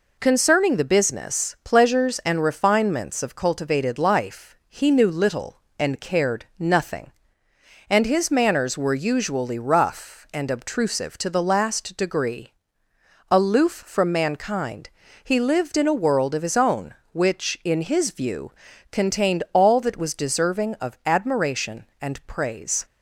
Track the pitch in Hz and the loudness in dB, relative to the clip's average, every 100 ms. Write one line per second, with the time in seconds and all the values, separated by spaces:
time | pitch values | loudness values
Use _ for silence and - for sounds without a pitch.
0 | _ _ 262 254 - 339 381 208 135 190 | _ _ 0 2 4 4 4 0 2 2
1 | 196 113 - - - - - 233 240 254 | 2 -4 -8 -6 -8 -10 2 4 6 2
2 | 254 - - 165 156 - 196 214 220 143 | 0 -2 -2 0 0 2 2 2 0 -2
3 | 87 - 131 - 180 165 151 147 131 120 | -6 -8 -8 -2 -2 -2 -2 0 0 0
4 | 170 196 98 - - _ _ - 285 269 | 0 0 -2 -14 -20 _ _ -2 2 4
5 | 214 160 202 165 - _ _ - 143 135 | 4 2 -2 -2 -10 _ _ -4 -4 -4
6 | - 180 135 113 - - 170 175 - - | -2 0 0 -2 -10 -6 2 2 0 -12
7 | - _ _ _ _ _ _ - _ 208 | -14 _ _ _ _ _ _ -20 _ 0
8 | 220 311 330 269 233 160 127 147 139 135 | 2 0 0 2 2 0 -2 -2 -2 0
9 | 190 254 208 135 123 117 120 165 107 - | 0 -2 -2 -4 -4 -6 0 2 2 -4
10 | - - - 151 139 123 - - 226 - | -20 -20 -12 -8 -4 -6 -6 -2 -2 -2
11 | 78 - 185 175 175 196 220 214 - - | -8 -8 -4 -2 0 0 0 -6 -10 -8
12 | 185 160 123 120 123 _ _ _ _ _ | -4 -2 -2 -6 -16 _ _ _ _ _
13 | _ _ _ 190 196 226 339 - - - | _ _ _ 2 4 2 2 -2 -6 0
14 | 180 170 156 147 - 202 135 110 - _ | 0 2 -2 -4 -6 -4 -4 -8 -16 _
15 | _ - - 254 247 320 311 302 294 285 | _ -20 -2 0 2 0 0 0 0 2
16 | 160 139 135 151 170 240 254 123 80 - | 2 2 2 -2 -2 2 2 0 -6 -18
17 | _ 160 185 185 - - 180 160 165 330 | _ 0 0 0 -6 -6 -2 -2 0 -2
18 | 277 - 123 85 67 _ - - _ - | -2 -4 -6 -4 -10 _ -20 -20 _ -2
19 | 190 208 196 175 - 185 196 247 240 160 | -2 0 0 0 0 4 6 4 0 -4
20 | 160 - 139 151 170 185 214 220 127 - | -6 -4 -4 0 0 0 -4 -4 -8 -6
21 | - 175 247 254 156 127 - 113 - _ | 0 0 0 -2 -2 -2 -8 -10 -18 _
22 | 143 135 - - 135 110 - - - _ | -8 -8 -10 -4 -4 -6 -6 -6 -8 _